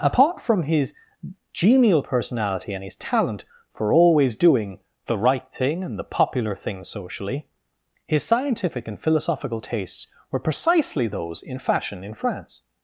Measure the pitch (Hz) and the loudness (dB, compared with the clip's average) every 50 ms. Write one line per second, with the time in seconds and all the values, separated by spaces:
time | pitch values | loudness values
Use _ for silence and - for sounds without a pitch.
0 | 113 135 - - 269 330 359 - - - 220 190 151 139 165 151 139 - - _ | 0 2 4 6 4 4 4 -4 0 0 0 0 2 0 2 0 0 0 -4 _
1 | _ _ _ _ - 143 - _ _ _ - - 160 208 254 262 247 220 180 147 | _ _ _ _ -14 -14 -14 _ _ _ -4 2 4 6 6 6 6 6 4 2
2 | - - 135 123 110 - 127 113 110 101 95 92 - - 98 95 98 98 - _ | 0 0 -2 -2 -2 -2 -4 -2 -2 -2 -2 -4 -4 -6 -8 -6 -6 -8 -8 _
3 | - - - 233 190 127 110 98 - _ _ _ _ _ _ - 107 104 120 165 | -6 -2 0 0 0 0 -4 -6 -10 _ _ _ _ _ _ -4 0 2 4 6
4 | 175 175 165 151 139 127 110 _ 170 170 143 117 104 101 95 - _ _ _ _ | 6 6 6 4 4 2 2 _ 4 4 4 4 0 -4 -12 -16 _ _ _ _
5 | _ - 117 98 104 123 139 123 - _ - - 127 135 160 180 190 156 110 92 | _ -4 -2 2 2 2 2 2 -4 _ -6 -2 -2 -2 -2 -2 -6 -6 -6 -8
6 | 85 _ - - 160 - - 127 113 107 101 - - 113 101 92 92 - - 107 | -8 _ 0 0 0 2 2 -2 -2 -2 -4 -4 -6 -8 -8 -6 -10 -8 -8 -8
7 | 90 92 - - 98 98 117 147 - _ _ _ _ _ _ _ _ _ _ _ | -8 -8 -10 -8 -6 -4 -6 -6 -8 _ _ _ _ _ _ _ _ _ _ _
8 | _ - 151 147 - - 226 240 285 285 240 - - 175 - 127 - - 104 - | _ -2 -2 0 2 2 0 0 0 -2 -2 -2 -2 -4 -4 -4 -8 -8 -10 -4
9 | - 156 160 151 - - 151 - - 120 113 113 - - - 107 95 - - - | 0 0 0 2 0 -2 -4 -4 -4 -6 -6 -6 -6 -4 -4 -4 -4 -6 -8 -10
10 | - _ _ _ _ _ - 127 - 156 151 - - 320 359 349 - - - 147 | -10 _ _ _ _ _ -6 -2 -2 0 -2 2 2 2 2 2 2 0 -2 -2
11 | 120 110 104 95 82 85 82 - - - 131 135 - - 202 147 - - 104 90 | -2 0 -2 -4 -4 -4 -6 -6 -6 -6 -10 -4 -2 0 0 0 -2 -6 -8 -8
12 | 95 104 107 - - 247 185 104 85 - - - _ _ _ _ | -10 -10 -10 -4 -4 -4 -4 -4 -10 -12 -14 -16 _ _ _ _